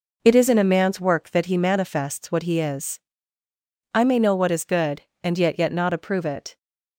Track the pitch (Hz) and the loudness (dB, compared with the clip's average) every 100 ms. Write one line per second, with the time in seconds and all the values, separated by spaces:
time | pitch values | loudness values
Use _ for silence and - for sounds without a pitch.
0 | _ _ 226 240 247 220 190 185 190 190 | _ _ 4 4 4 2 4 2 0 0
1 | 180 165 - 175 170 180 180 196 185 151 | -2 -2 0 -4 -2 -2 0 -2 -2 -4
2 | 139 - - 170 170 165 156 139 - - | -6 -10 -6 -6 -2 -2 -2 -6 -10 -12
3 | _ _ _ _ _ _ _ _ _ 220 | _ _ _ _ _ _ _ _ _ 0
4 | 254 247 214 190 180 165 - 175 156 143 | 2 2 2 2 0 -2 -2 -2 0 -4
5 | _ _ 175 175 170 - 160 170 175 165 | _ _ -4 0 0 0 -2 0 -2 -4
6 | - 190 160 139 - _ _ _ _ | -4 -4 -4 -8 -12 _ _ _ _